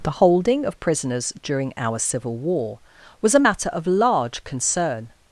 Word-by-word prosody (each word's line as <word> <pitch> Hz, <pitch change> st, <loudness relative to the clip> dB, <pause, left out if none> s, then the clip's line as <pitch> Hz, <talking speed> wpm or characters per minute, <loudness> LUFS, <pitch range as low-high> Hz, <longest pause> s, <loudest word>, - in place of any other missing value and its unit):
The 155 Hz, -, -4 dB
holding 195 Hz, +10 st, +4 dB
of -, -, -6 dB
prisoners 130 Hz, -7 st, -2 dB
during 135 Hz, -2 st, -3 dB
our 115 Hz, -3 st, -3 dB
civil 120 Hz, +1 st, -2 dB
war 130 Hz, -5 st, -4 dB, 0.4 s
was 220 Hz, +5 st, +4 dB
a 280 Hz, -2 st, +7 dB
matter 220 Hz, -7 st, +2 dB
of 170 Hz, +1 st, -6 dB
large 190 Hz, -, +1 dB
concern. 125 Hz, -3 st, -2 dB
155 Hz, 160 wpm, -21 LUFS, 125-185 Hz, 0.4 s, a